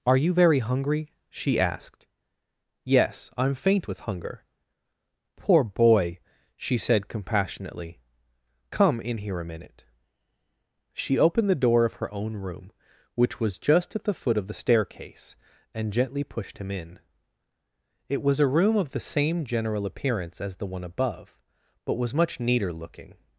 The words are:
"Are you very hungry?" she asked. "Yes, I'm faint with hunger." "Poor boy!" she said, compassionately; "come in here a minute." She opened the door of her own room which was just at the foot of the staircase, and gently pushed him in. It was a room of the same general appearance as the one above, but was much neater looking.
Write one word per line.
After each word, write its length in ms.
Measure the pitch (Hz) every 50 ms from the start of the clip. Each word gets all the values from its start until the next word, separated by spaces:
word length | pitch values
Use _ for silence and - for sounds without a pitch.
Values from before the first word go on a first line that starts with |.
| _
"Are 140 | 131 131
you 160 | 135 147 175 175
very 260 | 175 180 170 151 135
hungry?" 520 | 113 107 127 135 135 139 151 151 156 _ _ _ _ _
she 300 | - - - 143 123 -
asked. 480 | 90 87 - - - - _ _ _ _ _ _ _ _ _ _ _ _ _ _ _ _ _ _ _
"Yes, 460 | 127 131 123 98 - - - - - _
I'm 160 | - 131 139 139
faint 340 | - - 190 202 196 -
with 220 | - 95 - -
hunger." 360 | - 98 87 - - - - _ _ _ _ _ _ _ _ _ _ _ _ _ _ _ _ _ _ _
"Poor 260 | - - - 185 156
boy!" 580 | 127 104 - - 117 117 113 104 90 87 87 - _ _ _ _ _ _ _
she 220 | _ - - 127
said, 320 | 113 - - 117 107 101 _
compassionately; 920 | - 107 98 - 110 104 95 90 - - 98 - - 90 85 80 80 _ _ _ _ _ _ _ _ _ _ _ _ _ _ _
"come 320 | - - 202 175 123 117
in 160 | - 117 117
here 220 | 107 101 107 95 87
a 100 | 85 85
minute." 340 | - 82 80 - _ - _ _ _ _ _ _ _ _ _ _ _ _ _ _ _ _ _ _ _ _ _ _ _
She 240 | - - - 139
opened 320 | 113 143 170 - - 208 196
the 160 | 185 135 123
door 180 | 120 117 120 117
of 100 | 113 -
her 160 | - 110 -
own 260 | 107 101 104 110 110
room 340 | 101 95 95 87 90 90 92 _ _ _ _ _ _ _ _ _
which 240 | - 123 - - -
was 160 | 113 107 -
just 360 | - - - 151 180 170 _ -
at 120 | 214 _
the 80 | - 196
foot 240 | - - 123 110
of 100 | 107 95
the 60 | 98 107
staircase, 840 | - - - 120 113 104 _ - - 78 76 - - - - - _ _ _ _ _ _ _ _
and 180 | 110 110 107
gently 320 | 98 117 131 123 135 139 143
pushed 340 | _ - 117 101 - -
him 140 | - 98 95
in. 280 | 98 92 82 85 87 - _ _ _ _ _ _ _ _ _ _ _ _ _ _ _ _ _ _ _ _ _
It 140 | _ 139 123
was 180 | 143 139 139 135
a 80 | 147
room 300 | 131 135 165 190 214 226
of 140 | 214 175 135
the 80 | - 120
same 440 | - - - 151 143 156 170 175 147
general 420 | 117 120 113 110 113 107 104 101
appearance 540 | 98 - - - 135 120 98 87 85 - -
as 160 | 101 98 92
the 100 | _ 104
one 200 | 95 92 90 90
above, 560 | 85 - - 131 120 90 90 95 _ _ _ _ _ _ _ _ _ _ _ _
but 140 | - 107
was 160 | 110 123 117 113
much 260 | 151 170 165 - -
neater 320 | 120 120 123 123 104 90
looking. 440 | 82 82 80 - - - 78 82 - _ _ _ _